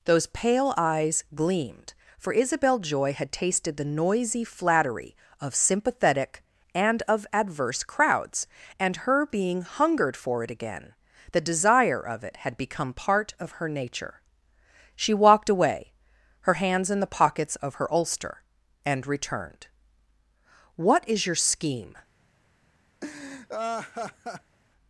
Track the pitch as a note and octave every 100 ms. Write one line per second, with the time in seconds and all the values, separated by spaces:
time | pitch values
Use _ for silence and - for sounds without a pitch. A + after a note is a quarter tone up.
0 | - E3 - - A#3 B3 C4+ - E3 D#3
1 | D#3 D#3+ - D3 D#3+ F#3 A#2+ - - -
2 | - - - - B3+ D#4+ C4+ B3 E3 C#3+
3 | C#3 C#3 C#3 - F3+ - E3+ D3+ C#3+ D3+
4 | E3+ A3 A#3 A#3+ A3+ - F3 E3 D3 G2+
5 | B1+ _ _ _ C#3+ - - G3 B3 A#3+
6 | F3+ C#3 C3+ - _ _ _ F3 G#3 A3+
7 | - A3 G3+ G#3 G#3 D3+ B2 - - -
8 | D4 A#2 - - - - - - F#3+ F#3+
9 | - C4+ D4 G#3+ F#3 F3+ F3 - D#4 D#4
10 | C#3+ - - A#2+ A#2 A2+ A2+ F2+ - _
11 | _ _ - F3 D#3 E3 G3+ B3 A3 A#2+
12 | - A2+ G#2+ - C3+ A#2+ C3 - C3+ -
13 | - G3+ G#3+ - E3+ - E3 C#3+ B2 -
14 | - - _ _ _ _ _ _ _ -
15 | - G#3 G#3 G#3+ - F#3+ D3+ G2 - _
16 | _ _ _ _ - E3 F#3+ F#3 F#3+ G3+
17 | F#3+ - D3+ - D3+ - C#3+ - C#3+ E3
18 | E3 - - - _ _ _ _ C#3+ C3+
19 | C3+ C#3+ - A#2 D#2+ - - _ _ _
20 | _ _ _ _ _ _ _ - E3+ E4
21 | A3 G#3+ F3+ E3 - - D#3 B2+ F#2+ -
22 | _ _ _ _ _ _ _ _ _ _
23 | D4+ D4 C#4 C4+ A3+ G#3+ A3+ A3+ - -
24 | G#3 _ A#3+ F3+ _ _ _ _